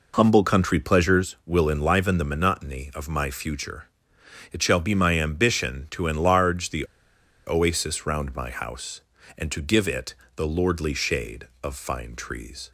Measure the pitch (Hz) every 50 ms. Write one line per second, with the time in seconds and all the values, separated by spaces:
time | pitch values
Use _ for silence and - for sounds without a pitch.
0 | _ _ - - 113 113 107 107 95 - - 95 90 - 92 80 - - 101 92
1 | 85 95 95 92 92 - - _ _ 82 85 87 80 76 76 73 76 80 90 98
2 | 92 98 92 85 73 73 73 76 90 95 - - - 71 67 65 65 65 - 73
3 | 71 73 78 73 71 69 65 - - 80 73 71 - - - - - _ _ _
4 | _ _ _ _ _ - - - - - - 85 - - 98 87 82 110 107 98
5 | 90 87 85 80 78 78 78 73 120 120 - - - 64 64 67 71 - - -
6 | 87 80 78 87 85 90 92 92 90 90 87 90 87 - - 78 - - _ _
7 | _ _ _ _ _ _ _ _ _ - 80 82 85 85 85 - - 78 76 -
8 | - 78 76 76 71 67 65 67 62 60 57 - 57 57 60 - - - - -
9 | _ _ _ _ - - - - 80 76 - 80 71 76 107 110 98 87 64 64
10 | 65 - - _ - _ _ - 80 78 80 87 90 92 87 78 78 78 69 -
11 | - - 78 67 57 55 57 64 - _ _ _ - 71 67 - - - 65 62
12 | 58 58 58 - - - 60 60 53 58 64 - - -